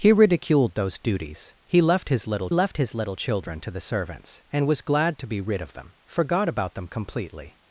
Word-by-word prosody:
He 210 - +9
ridiculed 175 - +6
those 95 -5 -2
duties. 80 -9 -4
He 175 - +6
left 175 +1 +3
his 130 -6 +1
little 105 -2 -3
left 180 0 +1
his 135 -6 0
little 110 -4 -4
children 95 - -3
to - - -8
the - - -8
servants, - - -4
and 145 -1 +2
was 155 -1 +2
glad 150 +2 +2
to 130 - -8
be 105 -3 -4
rid 100 -1 -3
of 75 -8 -11
them, - - -16
forgot 170 +5 +1
about 90 0 -3
them 90 -3 -9
completely. 105 0 -8
125 Hz, 210 wpm, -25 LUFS, -, -, He